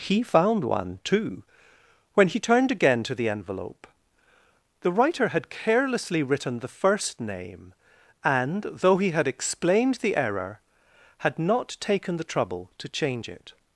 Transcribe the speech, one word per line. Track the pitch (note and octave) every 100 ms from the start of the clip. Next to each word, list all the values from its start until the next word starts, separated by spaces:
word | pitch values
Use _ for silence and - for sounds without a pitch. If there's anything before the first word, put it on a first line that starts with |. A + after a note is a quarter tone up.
He | - G3+
found | A#3+ E3 F#3+ A3+
one, | A#2+ G2+ F#2 F2+
too, | - G3+ F3 G2 - _ _ _ _ _ _
when | - F3+
he | A#3
turned | - A#3+ C4
again | A3+ D3+ A#2+
to | A2
the | B2+ A2+
envelope. | G#2 G2 F#2+ F#2 - - _ _ _ _ _ _ _ _ _
The | F3+
writer | F#3 C#4+ - G#3
had | E3 -
carelessly | - - A3+ C#4 A#3+ - E3
written | C3 C#3 C#3+ A#2+
the | A#2+
first | - F#3+ G3+ - -
name | A2 F#2 F#2 F#2 F2+ _ _ _ _ _
and, | D3+ C3 B2+ G3
though | - - F#3 F#3
he | G3
had | D#3 C3+
explained | - - - E3 G3+ B3+
the | B3 G#3+
error, | D#3 A#2+ G2 F#2 G#2 _ _ _ _ _ _
had | D#3 -
not | E3 B3 - -
taken | - G3+ - E3+
the |
trouble | D#3 D3 G#2 F2+ F2+ -
to | C#3+
change | - C#3+ B2 -
it. | F2 - _ _